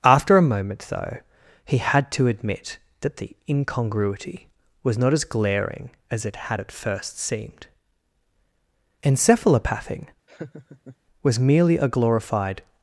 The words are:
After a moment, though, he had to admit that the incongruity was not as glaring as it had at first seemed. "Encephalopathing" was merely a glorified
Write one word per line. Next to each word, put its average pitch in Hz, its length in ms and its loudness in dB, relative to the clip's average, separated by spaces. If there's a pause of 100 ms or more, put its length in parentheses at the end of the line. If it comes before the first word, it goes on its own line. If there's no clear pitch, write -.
After 139 320 6
a 180 120 6
moment, 101 420 -6
though, - 280 -8 (460)
he - 140 -2
had - 360 0
to 131 140 2
admit - 520 -4 (220)
that 127 160 -6
the - 180 -12 (120)
incongruity 110 1000 -4 (340)
was 117 140 0
not 127 160 2
as 156 120 0
glaring 101 680 -2 (200)
as 113 140 -6
it 104 120 -8
had 104 240 -6
at - 140 -12
first - 440 -8
seemed. - 520 -10 (1400)
"Encephalopathing" 143 1000 2 (1160)
was 120 180 0
merely 160 380 4
a 143 100 0
glorified 113 760 0 (180)